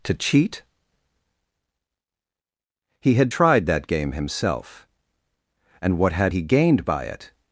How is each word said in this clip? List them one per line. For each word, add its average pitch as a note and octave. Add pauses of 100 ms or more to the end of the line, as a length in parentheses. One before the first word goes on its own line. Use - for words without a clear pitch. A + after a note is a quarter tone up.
To F#2
cheat? - (2250)
He B2+
had B2+
tried C3+
that D#2
game D2
himself. D2 (920)
And F2+
what F2+
had F#2
he F#2
gained C3
by D2
it - (180)